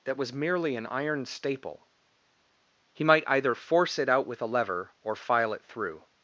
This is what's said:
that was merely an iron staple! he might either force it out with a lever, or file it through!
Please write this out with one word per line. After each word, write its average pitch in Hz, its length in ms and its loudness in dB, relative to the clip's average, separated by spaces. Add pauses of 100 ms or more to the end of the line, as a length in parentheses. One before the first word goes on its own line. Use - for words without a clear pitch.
that 135 120 -2
was 123 160 -4
merely 160 420 0
an 113 120 -6
iron 139 400 -4
staple! - 600 -8 (1040)
he - 120 -4
might 156 240 6
either 135 260 2
force 170 440 2
it 135 100 0
out 131 180 4
with 117 160 -8
a 120 40 -2
lever, 98 460 -2 (100)
or 107 120 -4
file 113 400 0
it - 100 -10
through! 87 380 -6 (220)